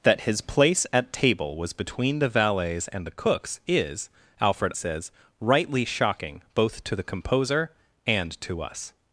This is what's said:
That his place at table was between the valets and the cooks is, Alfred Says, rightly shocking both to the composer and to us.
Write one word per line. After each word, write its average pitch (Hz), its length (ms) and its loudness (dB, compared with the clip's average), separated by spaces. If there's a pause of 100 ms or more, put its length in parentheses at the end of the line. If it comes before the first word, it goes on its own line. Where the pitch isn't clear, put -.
That 107 180 6
his 107 200 -2
place 151 500 4
at 127 220 2
table 78 440 2
was 85 160 -4
between 131 460 -4
the 143 100 2
valets 95 600 0
and 92 160 -8
the - 60 -10
cooks - 560 -2
is, 92 420 -2 (300)
Alfred 101 360 2
Says, 82 360 -6 (300)
rightly 131 440 2
shocking - 580 -4 (120)
both 113 300 0
to - 100 -4
the 95 80 -4
composer 135 720 -2 (340)
and 95 360 0
to 85 180 -6
us. - 320 -10 (200)